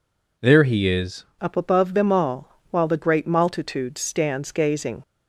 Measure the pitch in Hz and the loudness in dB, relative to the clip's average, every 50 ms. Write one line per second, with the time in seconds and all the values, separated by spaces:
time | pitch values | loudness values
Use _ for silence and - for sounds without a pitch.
0 | _ _ _ _ _ _ _ _ - 120 143 156 147 127 117 104 98 95 92 90 | _ _ _ _ _ _ _ _ 4 6 6 6 6 4 2 2 2 2 0 0
1 | 90 92 - - - _ _ _ 196 175 - 180 170 - 185 180 190 185 185 202 | -2 -6 -10 -16 -20 _ _ _ -8 -4 -4 -4 -2 2 2 2 2 2 0 0
2 | 208 202 196 185 165 135 123 135 - _ _ _ _ _ - 175 165 156 165 147 | 0 2 2 2 0 -2 -4 -8 -12 _ _ _ _ _ -2 -2 0 0 -2 -2
3 | - 165 160 156 - 160 170 165 170 175 - 175 151 - - 139 127 123 147 - | 0 0 0 0 0 0 0 0 0 0 -2 -6 -10 -6 -6 -6 -6 -6 -8 -10
4 | - - - 175 156 151 131 131 147 - - - 156 147 151 147 - 131 110 - | -10 -6 -4 -2 -2 -2 -4 -6 -8 -6 -4 -2 0 0 -2 -4 -6 -8 -8 -10
5 | - _ _ _ _ | -14 _ _ _ _